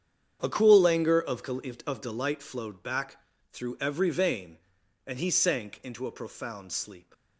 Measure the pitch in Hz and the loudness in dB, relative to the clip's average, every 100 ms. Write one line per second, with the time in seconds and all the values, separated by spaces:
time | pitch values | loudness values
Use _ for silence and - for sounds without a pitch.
0 | _ _ _ _ 139 - 214 208 175 165 | _ _ _ _ -4 4 10 10 8 4
1 | 160 165 147 123 - 127 135 120 - 123 | 4 2 2 -6 -4 -6 -6 -8 -8 -6
2 | 120 113 139 147 - 127 113 95 123 131 | -6 -4 -4 -4 -8 -8 -8 -10 -6 -6
3 | 135 - _ _ _ - 123 123 143 147 | -6 -14 _ _ _ -10 -8 -4 -4 0
4 | 185 143 185 113 87 82 _ _ _ _ | 0 2 0 -2 -10 -20 _ _ _ _
5 | - 127 180 - 180 135 104 - 131 113 | -12 -4 -2 0 0 -2 -6 -14 -14 -8
6 | 123 - 113 - 123 104 95 - - 92 | -8 -8 -12 -10 -10 -10 -10 -8 -8 -14
7 | _ _ _ | _ _ _